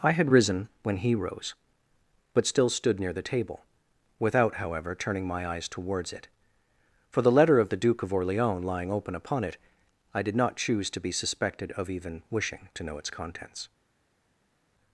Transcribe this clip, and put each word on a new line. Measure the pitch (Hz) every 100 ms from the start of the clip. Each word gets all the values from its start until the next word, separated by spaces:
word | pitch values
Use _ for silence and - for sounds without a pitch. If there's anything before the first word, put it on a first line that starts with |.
I | 151
had | 165 147
risen | 131 104 92 107 _
when | 107 98
he | 120
rose, | 117 87 - - - _ _ _ _ _ _ _
but | - -
still | - 123
stood | - 123 98
near | 92
the | 87
table, | - 127 101 - _ _ _ _ _ _
without, | 110 127 110 -
however, | 92 82 85 90
turning | - 95 92
my | 90 87
eyes | 85 -
towards | - 90 95 85
it; | - - _ _ _ _ _ _ _ _
for | -
the | 120
letter | 131 160 135
of | 101
the | 98
Duke | 120 113
of | 92
Orleans | 95 90 101 120 92
lying | 90 90 90
open | 104 98
upon | 87 - 139
it, | 92 - _ _ _ _ _
I | 98
did | 101 110
not | 123 -
choose | - 110 95
to | 92
be | 90
suspected | - - - 101 - 90
of | - 92
even | 92 85 82 _
wishing | 113 - - 92 -
to |
know | 82 73
its | -
contents. | - 82 - - - - _ _ _ _ _ _ _ _ _ _ _ _